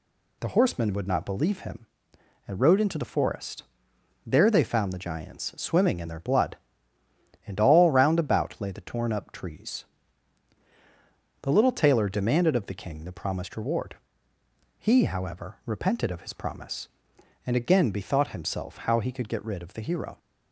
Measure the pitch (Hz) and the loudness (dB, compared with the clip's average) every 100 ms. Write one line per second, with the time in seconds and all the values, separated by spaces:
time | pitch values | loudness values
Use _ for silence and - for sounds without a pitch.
0 | _ _ _ _ 110 208 262 - 113 101 | _ _ _ _ 0 2 2 2 0 0
1 | 95 90 - 98 170 202 - - - _ | 0 -2 0 -2 -2 -2 -8 -12 -16 _
2 | _ _ _ _ - 95 135 196 214 156 | _ _ _ _ -10 2 4 4 2 -2
3 | 143 147 120 - - - _ _ _ _ | -4 -2 -2 -2 -10 -14 _ _ _ _
4 | _ _ 113 131 208 208 120 117 98 92 | _ _ 0 4 6 4 2 0 0 -4
5 | 87 80 78 - - - - 165 196 87 | -6 -6 -8 -10 -12 -10 0 2 2 0
6 | 82 82 - 131 85 - _ _ _ _ | -6 -6 -2 0 0 -6 _ _ _ _
7 | _ _ _ _ - 98 110 160 175 131 | _ _ _ _ -8 2 6 6 6 4
8 | 139 165 147 98 82 - 98 95 - 120 | 4 2 2 0 0 -6 -6 -6 -8 -4
9 | 117 107 - - 92 76 104 - - _ | -2 -2 -6 -10 -10 -10 -12 -14 -16 _
10 | _ _ _ _ _ _ _ _ _ _ | _ _ _ _ _ _ _ _ _ _
11 | _ _ _ _ 135 165 254 254 147 127 | _ _ _ _ 0 4 4 4 4 4
12 | 101 98 101 156 170 127 104 - 87 78 | 2 0 2 2 2 0 -4 -10 -8 -8
13 | 85 87 98 92 87 - 110 160 - - | -10 -6 -4 -4 -4 -6 -4 -4 -6 -14
14 | _ _ _ _ _ _ _ _ - 254 | _ _ _ _ _ _ _ _ 2 4
15 | 139 92 90 82 90 - - 107 185 233 | 4 0 -4 -6 -10 -10 -6 -2 0 0
16 | - 85 - - - 73 - - - _ | -2 -2 -10 -8 -8 -8 -10 -12 -12 _
17 | _ _ _ _ - 123 120 190 135 98 | _ _ _ _ -2 -2 4 4 4 0
18 | - 139 139 92 - - - - - 117 | 0 0 0 -4 -6 -6 -8 -6 0 0
19 | 113 127 113 120 110 92 85 - 110 170 | 0 -4 -4 -4 -4 -6 -6 -8 -4 -4
20 | - - _ _ _ | -6 -12 _ _ _